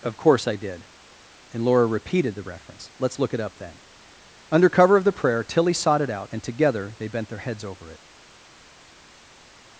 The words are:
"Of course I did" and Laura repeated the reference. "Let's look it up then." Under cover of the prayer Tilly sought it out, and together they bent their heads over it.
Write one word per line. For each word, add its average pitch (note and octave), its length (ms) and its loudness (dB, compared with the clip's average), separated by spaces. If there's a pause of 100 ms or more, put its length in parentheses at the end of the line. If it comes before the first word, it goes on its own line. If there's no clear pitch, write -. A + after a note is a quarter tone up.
"Of A#2 140 -6
course C#3+ 300 4
I A2 80 -2
did" F#2+ 320 -10 (640)
and A#2 100 -4
Laura B2 220 6
repeated A2+ 500 -2
the G2+ 80 -12
reference. F#2 540 -16
"Let's B2+ 220 -4
look C3 140 0
it B2 60 -4
up G#2 180 -8
then." E2+ 220 -16 (720)
Under F3 180 6
cover F#3 280 6
of F#3 80 0
the G3+ 60 4
prayer A#2 320 -2
Tilly E3+ 300 0
sought D3+ 280 2
it C#3 80 -2
out, G2+ 200 -8
and A2 120 -8
together A#2 560 -2
they G#2+ 100 -8
bent G#2+ 220 -8
their G#2+ 100 -12
heads A2 240 -8
over F2+ 260 -14
it. E2 100 -20 (1800)